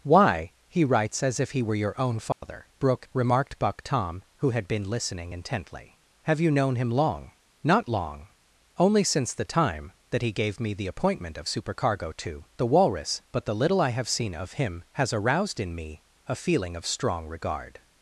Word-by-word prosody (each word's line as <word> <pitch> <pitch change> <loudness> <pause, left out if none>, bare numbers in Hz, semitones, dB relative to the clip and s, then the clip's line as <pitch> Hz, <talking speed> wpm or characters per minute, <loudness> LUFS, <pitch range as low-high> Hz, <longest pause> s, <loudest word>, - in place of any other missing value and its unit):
"Why, 80 +2 +7
he 175 -3 +2
writes 125 -7 +2
as 130 -4 +1
if 135 - 0
he 135 -3 0
were 110 -2 0
your 105 +2 -2
own 125 -3 +1
father, 110 - -7
Brooke," 130 -2 +2
remarked 125 +1 +2
Buck - - -1
Tom, 90 +3 -2
who 140 - +2
had 115 -6 -2
been 100 -2 -3
listening 90 -6 -4
intently. 90 0 -9 0.2
"Have 155 0 +1
you 170 -1 +5
known 135 -3 +3
him 120 -1 0
long?" 115 - 0 0.3
"Not - - +5
long. 75 -1 -4 0.5
Only 200 +3 +6
since 145 -9 +2
the - - -3
time 95 - 0 0.2
that 125 -1 0
he 115 -2 0
gave 105 -2 -1
me 110 -3 -3
the 100 -2 -5
appointment 90 - -2
of - - -5
supercargo - - -1
to 75 - -10
the - - +1
Walrus, - - +4
but - - -3
the 110 - -2
little 175 - +3
I 155 - +4
have 120 -1 -3
seen 110 -7 0
of 95 -1 -9
him 100 - -3
has 135 -5 0
aroused 125 - +1
in 90 -7 -4
me 80 -2 -11 0.2
a - - -2
feeling 85 -1 0
of 85 - -10
strong 85 -2 -1
regard." 80 +1 -7
115 Hz, 195 wpm, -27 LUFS, 90-135 Hz, 0.5 s, Why